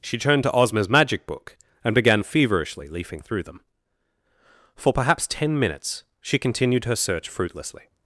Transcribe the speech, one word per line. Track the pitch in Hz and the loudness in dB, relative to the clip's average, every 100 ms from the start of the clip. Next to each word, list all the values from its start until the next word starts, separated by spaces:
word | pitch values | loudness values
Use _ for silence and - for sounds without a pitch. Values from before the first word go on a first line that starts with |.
She | - 120 | -6 -2
turned | 139 143 | 2 2
to | 135 | 2
Ozma's | 123 123 107 95 | 2 2 2 2
magic | 139 151 104 | 2 2 -2
book | - 76 - _ _ _ | -6 -12 -14 _ _ _
and | 113 | 2
began | 113 117 107 | 4 6 4
feverishly | - 156 131 95 76 - 71 | 2 2 2 2 -2 -10 -10
leafing | 85 - 78 | -10 -10 -12
through | - 107 | -8 -8
them. | 78 85 _ _ _ _ _ _ _ _ _ _ _ | -8 -16 _ _ _ _ _ _ _ _ _ _ _
For | - 139 | -2 0
perhaps | 131 127 170 - | 0 0 0 -2
ten | - 151 151 | -4 -2 0
minutes | 110 71 - - _ _ | -2 -2 -10 -12 _ _
she | - 139 | -4 -2
continued | 127 - 127 123 | 0 0 0 0
her | 117 | -2
search | 117 - 85 - | -2 -2 -4 -6
fruitlessly. | - 90 76 - - _ _ | -6 -6 -6 -16 -16 _ _